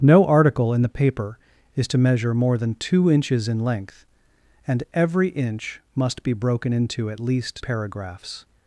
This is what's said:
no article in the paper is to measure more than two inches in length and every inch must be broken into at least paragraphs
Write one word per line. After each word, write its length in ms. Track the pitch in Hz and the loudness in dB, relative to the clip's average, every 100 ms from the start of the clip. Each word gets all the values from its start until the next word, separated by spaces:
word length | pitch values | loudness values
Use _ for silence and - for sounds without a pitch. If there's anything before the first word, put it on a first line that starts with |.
no 220 | 135 175 | 8 6
article 480 | 165 151 151 - 117 | 6 4 4 2 0
in 80 | 120 | 2
the 80 | 123 | 0
paper 480 | - 139 123 104 110 _ _ _ | 0 -2 0 -10 -10 _ _ _
is 120 | - 120 | -6 -2
to 80 | 131 | 2
measure 340 | 127 123 117 | 2 2 0
more 240 | 117 123 120 | 0 0 0
than 160 | 117 | -2
two 380 | 110 - 180 180 | -6 0 2 4
inches 360 | 147 - 123 110 | 2 2 -2 0
in 160 | 113 | -2
length 400 | 120 113 95 - _ _ _ _ _ _ - | -2 -4 -8 -20 _ _ _ _ _ _ -4
and 160 | 120 - | -4 -2
every 340 | 170 170 180 185 | -2 0 0 -2
inch 500 | - 120 110 - - _ | -2 -4 -4 -10 -14 _
must 280 | - 127 - | -4 -4 -4
be 100 | - | -6
broken 400 | 110 123 120 127 | -2 -2 -2 -2
into 380 | 117 117 - 110 | -2 -2 -4 -6
at 80 | 107 | -6
least 440 | 117 131 120 - | -4 -4 -4 -12
paragraphs 880 | - 113 104 101 95 90 - - _ _ | -8 -6 -6 -8 -12 -14 -16 -18 _ _